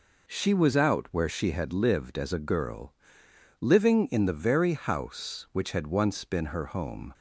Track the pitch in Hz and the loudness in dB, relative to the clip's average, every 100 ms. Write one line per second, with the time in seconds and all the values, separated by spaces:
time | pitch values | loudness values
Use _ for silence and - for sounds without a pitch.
0 | _ _ _ - 190 196 156 139 151 87 | _ _ _ -4 0 4 4 4 2 2
1 | - 85 80 - 101 78 71 87 120 87 | -2 -2 0 0 -2 0 -2 0 2 2
2 | 64 69 71 87 76 87 64 55 64 _ | -2 -6 -4 -4 0 -2 -2 -8 -14 _
3 | _ - - - - _ 117 196 220 226 | _ -20 -20 -20 -20 _ 4 6 6 4
4 | 175 117 98 76 101 143 175 156 - 76 | 2 2 0 0 0 2 0 -2 -2 -4
5 | 60 - - - - 95 95 92 73 92 | -6 -12 -12 -14 -6 -6 -2 -4 -2 0
6 | 104 - - 90 78 85 73 95 71 55 | 0 -2 -4 -4 -2 -6 -6 -6 -6 -8
7 | 60 - | -12 -14